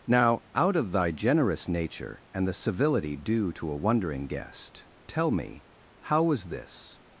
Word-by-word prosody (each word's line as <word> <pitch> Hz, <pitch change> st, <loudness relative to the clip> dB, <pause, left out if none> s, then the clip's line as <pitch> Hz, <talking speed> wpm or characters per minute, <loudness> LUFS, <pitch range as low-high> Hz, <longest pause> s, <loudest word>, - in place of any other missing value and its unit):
Now, 120 Hz, -1 st, +5 dB
out 180 Hz, +7 st, +4 dB
of 120 Hz, -, +1 dB
thy 90 Hz, -3 st, +2 dB
generous 80 Hz, -, +2 dB
nature 85 Hz, -2 st, -4 dB
and 95 Hz, 0 st, 0 dB
the 95 Hz, -, -1 dB
civility 100 Hz, -, 0 dB
due 105 Hz, +4 st, 0 dB
to 80 Hz, -2 st, -6 dB
a -, -, -3 dB
wondering 80 Hz, -, 0 dB
guest, -, -, -9 dB, 0.2 s
tell -, -, 0 dB
me -, -, -4 dB, 0.3 s
how 155 Hz, +2 st, +2 dB
was 150 Hz, -, +1 dB
this.' 85 Hz, -, -10 dB
95 Hz, 160 wpm, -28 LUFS, 85-120 Hz, 0.3 s, Now